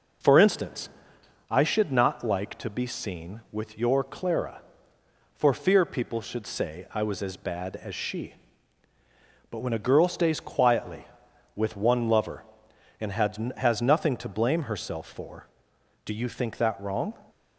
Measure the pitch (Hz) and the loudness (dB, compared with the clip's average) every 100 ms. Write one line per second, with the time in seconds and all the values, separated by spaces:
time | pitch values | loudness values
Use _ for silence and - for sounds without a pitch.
0 | _ _ - 143 214 - 90 - - - | _ _ 6 8 8 4 -8 -10 -16 -18
1 | - - _ _ _ 117 156 - 180 127 | -20 -20 _ _ _ 2 2 2 2 4
2 | 127 - 117 98 101 - 117 104 123 - | 2 2 -2 0 -2 -8 -6 -4 -6 -6
3 | 104 87 82 110 - 107 107 - 120 135 | -6 -6 -10 -12 -8 -8 -8 -2 0 0
4 | 135 - 185 156 80 - - _ _ _ | -2 -6 -2 -2 -4 -10 -20 _ _ _
5 | _ _ _ _ 147 123 - 196 170 - | _ _ _ _ 0 2 2 4 2 -2
6 | 113 - - 120 107 - 82 80 - 107 | -2 -4 -4 -8 -8 -6 -4 -6 -8 -2
7 | 107 98 98 92 95 87 92 101 107 - | -2 -2 -4 -6 -6 -4 -6 -8 -10 -8
8 | - 185 98 - _ _ _ _ _ _ | -6 -6 -8 -14 _ _ _ _ _ _
9 | _ _ _ _ _ 113 123 113 104 143 | _ _ _ _ _ -6 -2 0 4 6
10 | 175 - 165 156 - - 123 117 90 82 | 4 2 0 0 -4 2 4 4 -2 -12
11 | - - _ _ _ - 107 101 110 123 | -14 -20 _ _ _ -4 -4 2 2 2
12 | 113 110 104 76 - - _ _ _ _ | 4 2 0 -10 -16 -20 _ _ _ _
13 | 107 101 104 101 117 - 127 113 120 156 | -6 0 -2 0 -6 0 0 2 4 4
14 | 156 123 110 98 117 165 113 104 - 82 | 2 -2 -4 -2 0 0 -2 -6 -6 -8
15 | - - 80 - - _ _ _ _ _ | -8 -12 -10 -12 -18 _ _ _ _ _
16 | - 107 120 - 117 - 113 98 101 98 | -8 -4 -4 -2 -6 0 0 0 -4 -2
17 | 180 - - _ _ | -4 -8 -20 _ _